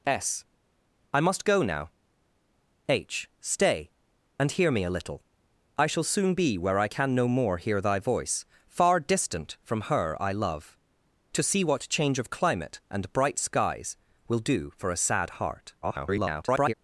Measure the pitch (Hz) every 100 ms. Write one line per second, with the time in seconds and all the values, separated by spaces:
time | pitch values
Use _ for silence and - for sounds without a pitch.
0 | - 117 - - - _ _ _ _ _
1 | _ 139 165 185 - 202 120 76 76 _
2 | _ _ _ _ _ _ _ _ - 123
3 | - - - _ - - 190 92 76 _
4 | _ _ _ - 143 - 170 117 87 90
5 | - 71 _ _ _ _ _ - 151 -
6 | 156 - 190 180 165 95 92 98 107 -
7 | 139 127 123 123 117 87 113 104 101 98
8 | 127 104 67 - - _ _ - 175 180
9 | 143 190 - 80 76 - - 113 - 143
10 | 80 76 98 101 101 76 - _ _ _
11 | _ _ _ - 147 202 165 135 - -
12 | 143 127 120 - 180 107 76 - _ 101
13 | 92 - 139 - - 131 101 58 - -
14 | _ _ - 117 113 117 71 - 95 87
15 | - 107 85 - 90 - - _ - -
16 | 73 101 92 76 101 135 143 110